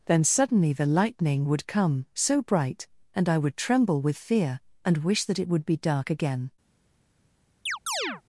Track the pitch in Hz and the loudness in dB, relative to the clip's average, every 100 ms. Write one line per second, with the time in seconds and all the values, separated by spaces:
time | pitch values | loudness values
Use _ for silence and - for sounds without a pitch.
0 | - 165 160 - 269 226 160 139 147 160 | 2 2 4 2 2 2 2 2 2 2
1 | 220 - 156 139 143 151 - 208 180 135 | 0 0 -2 0 0 -2 -2 0 2 0
2 | 135 - - 285 - 185 131 - - - | -4 -6 0 0 2 0 0 -6 -16 -20
3 | - 196 175 160 147 - - 254 220 147 | -8 -2 2 2 0 -4 0 2 2 2
4 | 147 147 - 226 147 131 - - 185 160 | 0 -2 -2 0 0 -4 -12 -6 0 0
5 | 165 208 - 190 175 170 156 160 170 143 | 0 -2 -2 -4 0 -2 0 -2 0 -2
6 | 135 151 147 127 127 _ _ _ _ _ | -2 -2 -2 -2 -6 _ _ _ _ _
7 | _ _ _ _ _ _ - - - 679 | _ _ _ _ _ _ -10 -8 -6 -6
8 | 392 196 _ | -6 -8 _